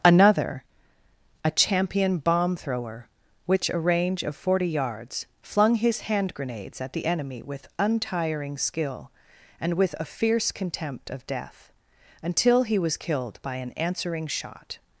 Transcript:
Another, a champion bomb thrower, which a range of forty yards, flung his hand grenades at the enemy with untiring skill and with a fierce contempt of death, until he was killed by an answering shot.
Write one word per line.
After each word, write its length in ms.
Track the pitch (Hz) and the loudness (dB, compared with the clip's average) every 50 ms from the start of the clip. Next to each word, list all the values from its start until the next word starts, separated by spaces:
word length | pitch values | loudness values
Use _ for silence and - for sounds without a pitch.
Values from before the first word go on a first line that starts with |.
| - | 8
Another, 600 | 175 175 175 196 208 196 156 - - 131 127 _ _ _ _ _ _ _ _ _ _ _ _ _ _ _ _ - | 8 8 10 8 8 6 4 -2 -4 -6 -10 _ _ _ _ _ _ _ _ _ _ _ _ _ _ _ _ -2
a 60 | 160 | 0
champion 640 | - - - - 202 185 190 185 - 196 196 190 190 | 2 2 2 2 2 0 0 2 2 2 2 2 2
bomb 380 | 160 - 170 170 175 175 180 180 | 2 2 2 4 4 2 0 -2
thrower, 520 | 160 - 143 127 123 120 113 110 120 117 _ _ _ _ _ _ _ _ | -4 -4 -4 -4 -4 -4 -8 -10 -12 -14 _ _ _ _ _ _ _ _
which 240 | - 190 185 - - | 0 0 0 2 -2
a 80 | - | -2
range 460 | 170 160 175 170 170 175 180 185 180 - | 0 2 2 2 2 2 0 -2 -2 -4
of 120 | - 147 | -6 -6
forty 320 | - - 185 185 185 180 | -4 0 0 2 2 0
yards, 600 | 175 156 147 135 123 110 107 113 123 - - - _ _ _ | 0 0 -2 -2 -2 -4 -8 -12 -10 -10 -10 -10 _ _ _
flung 340 | _ - - 208 208 226 240 | _ -2 2 4 4 4 4
his 260 | 208 214 240 214 - | 4 2 2 2 0
hand 320 | - - 220 202 196 185 - | -2 -2 -2 0 0 -2 -4
grenades 480 | - 139 127 120 107 95 - - - | -6 -6 -6 -6 -8 -8 -10 -8 -8
at 120 | 131 139 - | -10 -6 -6
the 120 | 165 - | -4 -2
enemy 360 | 156 175 165 143 135 131 117 | -2 -2 -2 -4 -6 -8 -10
with 260 | - 139 143 139 - - _ | -8 -8 -10 -10 -10 -14 _
untiring 800 | - 196 214 226 226 - - 190 175 165 160 156 151 143 143 143 | 0 0 2 2 0 -2 -2 -4 -2 -2 -2 -2 -4 -4 -6 -4
skill 540 | 143 - - - 165 156 139 127 87 135 - _ _ _ _ - - - - _ _ | -4 -4 -4 -2 -2 -2 -2 -4 -8 -12 -16 _ _ _ _ -20 -20 -20 -20 _ _
and 160 | - 175 175 | -2 -2 2
with 180 | 165 190 180 - - | 2 2 0 0 -6
a 60 | 160 | -8
fierce 460 | - - - 226 220 226 233 - - | -8 -2 -2 0 2 2 2 0 -2
contempt 600 | - - 196 175 - - 165 147 135 - _ - | -2 -4 -6 -6 -4 -6 -6 -6 -6 -8 _ -10
of 160 | - 131 _ | -10 -10 _
death, 440 | - 139 123 131 - - - - - _ _ _ _ _ _ _ - - _ - | -6 -6 -6 -6 -10 -16 -20 -20 -20 _ _ _ _ _ _ _ -20 -20 _ -6
until 400 | 175 170 - - 240 240 247 254 | -2 -2 2 4 4 4 4 4
he 160 | 208 220 196 | 2 2 2
was 180 | 170 160 - | 2 0 -2
killed 420 | - - - 156 131 127 110 - - - | -2 -2 -2 -2 -2 -2 -6 -8 -8 -8
by 140 | 139 127 | -8 -6
an 160 | 131 127 123 - | -6 -6 -8 -6
answering 480 | - - 175 185 - - 180 170 160 160 | -4 -4 -4 -4 -4 -4 -4 -4 -4 -4
shot. 540 | 147 - - - 120 - - - _ - - _ _ _ _ | -6 -6 -6 -6 -10 -14 -16 -16 _ -16 -16 _ _ _ _